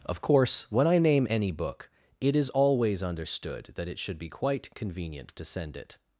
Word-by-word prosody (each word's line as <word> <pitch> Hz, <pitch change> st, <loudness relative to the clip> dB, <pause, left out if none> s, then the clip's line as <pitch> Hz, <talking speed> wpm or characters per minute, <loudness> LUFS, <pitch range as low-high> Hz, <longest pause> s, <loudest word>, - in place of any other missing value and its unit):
Of 90 Hz, -1 st, -6 dB
course, 135 Hz, -7 st, +4 dB
when 130 Hz, +8 st, +4 dB
I 175 Hz, +1 st, +6 dB
name 150 Hz, -6 st, +5 dB
any 105 Hz, -4 st, 0 dB
book, 80 Hz, -, -7 dB, 0.3 s
it 140 Hz, +2 st, +2 dB
is 140 Hz, -4 st, +2 dB
always 125 Hz, -8 st, +2 dB
understood 85 Hz, -3 st, -6 dB
that 85 Hz, -, -6 dB
it 90 Hz, -, -9 dB
should 95 Hz, -5 st, -5 dB
be 85 Hz, +1 st, -10 dB
quite 135 Hz, -, -4 dB
convenient 85 Hz, -, -9 dB
to -, -, -11 dB
send 75 Hz, -3 st, -6 dB
it." -, -, -14 dB
110 Hz, 195 wpm, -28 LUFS, 85-140 Hz, 0.3 s, I